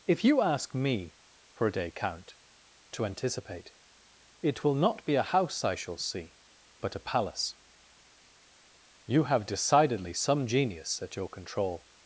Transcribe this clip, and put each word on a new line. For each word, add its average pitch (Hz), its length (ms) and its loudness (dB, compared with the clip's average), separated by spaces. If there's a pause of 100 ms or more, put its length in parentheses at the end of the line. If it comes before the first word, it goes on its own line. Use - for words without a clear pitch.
"If 170 160 2
you 269 180 8
ask 156 340 0
me 127 400 0 (380)
for 113 140 0
a 107 40 2
day, 87 200 -4
count, 90 440 -6 (580)
to 117 120 -2
anticipate; 98 680 -6 (680)
it - 220 -2
will 147 120 2
not 165 300 2
be 147 100 2
a 123 80 4
house - 400 0
I 98 120 0
shall 87 220 -8
see, - 380 -8 (460)
but - 140 -4
a - 40 -6
palace. - 560 -2 (1500)
You 117 180 4
have 120 220 0
decidedly 104 680 2
some 139 340 0
genius 110 540 -2
at - 140 -10
your 95 140 -4
control." 92 580 -4 (180)